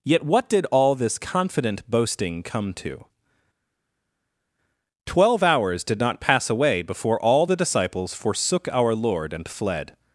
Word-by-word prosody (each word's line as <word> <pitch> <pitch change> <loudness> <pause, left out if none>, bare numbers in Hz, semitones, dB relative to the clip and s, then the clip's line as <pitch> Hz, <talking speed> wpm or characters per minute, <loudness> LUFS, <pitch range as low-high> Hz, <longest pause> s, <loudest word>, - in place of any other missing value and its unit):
Yet 155 +2 +2
what 225 - +2
did 205 -4 +2
all 135 +1 +4
this 115 -4 -2
confident 130 - -3
boasting 110 -7 -1
come 100 +1 -6
to? - - -11 2.0
Twelve 215 +4 +3
hours 145 - +2
did 110 -2 -3
not 120 0 -1
pass - - +2
away 85 - +2
before 110 +6 -3
all 140 +9 +4
the 185 +1 +1
disciples 90 - -1
forsook 180 -1 -1
our 120 -3 +1
Lord 110 -9 -3
and 80 0 -9
fled. - - -6
120 Hz, 140 wpm, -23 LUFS, 100-170 Hz, 2.0 s, all